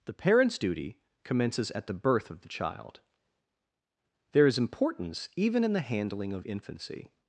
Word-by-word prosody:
The - - -9
parent's 230 +6 +5
duty 90 -5 -4 0.2
commences 120 -2 -1
at 100 - -7
the 105 - -5
birth 115 +5 +1
of - - -15
the - - -22
child. - - -7 1.3
There 145 0 +8
is 130 -3 +4
importance 90 -7 -2
even 230 +5 +2
in 220 -2 +1
the 190 - +1
handling 105 -5 -4
of 95 -2 -8
infancy. 100 -2 -10
120 Hz, 155 wpm, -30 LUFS, -, 1.3 s, There